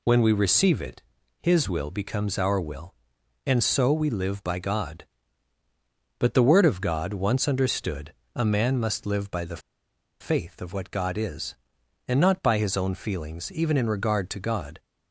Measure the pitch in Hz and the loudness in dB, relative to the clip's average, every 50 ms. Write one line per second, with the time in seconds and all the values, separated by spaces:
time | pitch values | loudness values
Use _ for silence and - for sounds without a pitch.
0 | _ - 120 120 113 110 110 101 104 92 - - 196 190 151 92 73 65 - - | _ 4 4 6 6 4 4 4 2 2 2 2 4 2 2 2 -2 -8 -10 -16
1 | _ _ _ _ _ _ _ _ - 170 180 170 123 92 90 78 71 76 92 104 | _ _ _ _ _ _ _ _ 0 2 2 2 2 0 -2 -2 -2 -4 -4 -6
2 | 98 - - 104 107 101 - - 92 98 101 98 85 76 71 69 80 - _ _ | -6 -4 -4 -2 -2 -2 -2 0 0 0 0 0 -2 -4 -8 -10 -12 -14 _ _
3 | _ _ _ _ _ _ _ _ _ 139 131 120 - - - - 127 131 151 160 | _ _ _ _ _ _ _ _ _ 0 0 2 2 0 0 2 2 2 2 2
4 | 156 151 123 95 92 95 98 98 _ 90 87 90 87 95 101 107 92 71 80 80 | 0 0 0 0 -2 -2 -2 -4 _ -4 -4 -2 -2 -2 -2 -2 -4 -6 -10 -14
5 | - _ _ _ _ _ _ _ _ _ _ _ _ _ _ _ _ _ _ _ | -18 _ _ _ _ _ _ _ _ _ _ _ _ _ _ _ _ _ _ _
6 | _ _ _ _ 123 120 - 131 120 123 160 196 196 156 104 90 95 90 82 78 | _ _ _ _ -2 2 4 4 6 6 6 6 6 4 2 0 -2 -2 -2 -2
7 | 80 92 104 92 95 101 123 135 - 147 135 127 135 123 - - - 92 73 71 | -2 -4 -4 -2 0 0 0 0 0 -2 0 0 0 -2 -2 -4 -4 -6 -6 -6
8 | 73 - _ _ _ _ _ - 117 107 104 104 113 127 135 123 113 110 - - | -10 -12 _ _ _ _ _ -2 0 2 2 2 2 2 0 0 0 -2 -4 -4
9 | - 104 101 101 101 98 - 87 87 85 87 - _ _ _ _ _ _ _ _ | -4 -2 -2 -2 -2 -4 -6 -6 -6 -6 -8 -12 _ _ _ _ _ _ _ _
10 | _ _ _ _ - - 160 131 90 87 _ - 92 87 92 98 92 - - 101 | _ _ _ _ -4 -2 -2 -2 -2 -6 _ -10 -10 -6 -6 -8 -8 -4 -4 -2
11 | 92 92 90 104 110 92 73 64 - - - _ _ _ _ _ _ _ _ _ | -2 -2 -2 -2 -4 -4 -6 -8 -10 -12 -12 _ _ _ _ _ _ _ _ _
12 | _ - 127 135 165 190 190 - - 123 110 107 107 98 - 98 92 95 92 - | _ 0 2 4 4 2 2 2 2 2 2 2 0 0 0 0 0 -2 -2 -4
13 | - 110 98 87 78 78 80 85 - - - 156 165 151 151 135 120 113 107 101 | -4 -4 -4 -4 -4 -8 -8 -10 -10 -8 -4 -2 0 2 2 0 2 0 -2 0
14 | 95 110 107 104 95 - - 101 95 113 113 101 78 73 78 - _ _ _ _ | 0 0 0 0 -2 -4 -8 -6 -4 -2 -2 -2 -4 -6 -12 -16 _ _ _ _
15 | _ _ | _ _